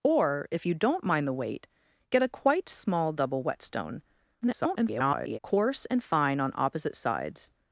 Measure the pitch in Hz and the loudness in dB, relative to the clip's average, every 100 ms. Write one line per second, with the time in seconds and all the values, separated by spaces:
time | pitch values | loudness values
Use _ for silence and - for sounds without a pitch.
0 | 294 311 156 143 - 165 175 165 233 349 | 4 4 2 0 -4 -4 -2 2 2 2
1 | - 156 139 131 113 - - _ _ _ | 0 0 0 -2 -4 -6 -12 _ _ _
2 | _ 254 254 - 269 330 - - - 170 | _ 2 2 2 2 2 -2 -4 0 0
3 | 160 151 135 135 127 - - 113 80 113 | 0 0 -2 0 -4 -6 -6 -6 -6 -10
4 | _ _ _ _ 240 - - 370 226 214 | _ _ _ _ -2 0 -2 0 -2 0
5 | 135 - - - - 202 220 277 - 247 | 0 0 -4 -8 0 2 2 -2 -2 -4
6 | - 156 143 139 135 - 135 160 - - | 2 2 2 2 0 0 -2 0 -6 -2
7 | 123 78 73 - - _ _ | -2 -2 -4 -10 -18 _ _